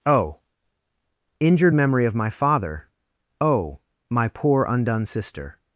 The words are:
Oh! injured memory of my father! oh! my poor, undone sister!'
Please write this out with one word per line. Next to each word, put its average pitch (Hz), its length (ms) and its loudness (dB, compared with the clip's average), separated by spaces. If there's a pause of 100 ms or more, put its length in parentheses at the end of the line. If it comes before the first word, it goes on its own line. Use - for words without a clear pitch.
Oh! 107 320 0 (1000)
injured 165 360 4
memory 135 320 2
of 110 100 -2
my 110 140 -2
father! 101 580 -4 (540)
oh! 101 380 -2 (300)
my 117 180 0
poor, 135 380 0
undone 117 420 -2
sister!' 73 540 -10 (160)